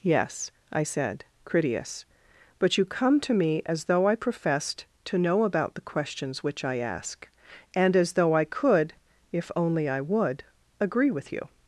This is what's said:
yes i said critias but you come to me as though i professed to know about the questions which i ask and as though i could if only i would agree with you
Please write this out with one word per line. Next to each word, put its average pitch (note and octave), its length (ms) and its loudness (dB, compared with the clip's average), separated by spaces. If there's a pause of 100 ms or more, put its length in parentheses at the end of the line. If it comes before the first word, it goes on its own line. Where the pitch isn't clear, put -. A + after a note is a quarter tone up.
yes D#3 480 0 (220)
i D#3 120 -2
said C3+ 420 -4 (200)
critias C3+ 600 -2 (520)
but F#3 200 2
you F#3+ 80 4
come C4+ 340 2
to C4 160 0
me D#3+ 320 2
as D#3+ 160 -2
though F#3 240 2
i G#3+ 80 4
professed - 680 -4 (200)
to F#3+ 140 0
know F3+ 240 2
about E3+ 320 -2
the - 60 -12
questions - 640 -6
which C#3+ 200 -4
i C3 140 -2
ask A2+ 500 -8 (480)
and F#3 200 4
as F3 180 4
though E3 220 4
i D#3 100 4
could E3 480 2 (400)
if F3 240 -4
only E3 320 0
i C3+ 100 -2
would D3+ 460 -2 (340)
agree A#3+ 320 2
with - 220 -6
you - 160 -8 (180)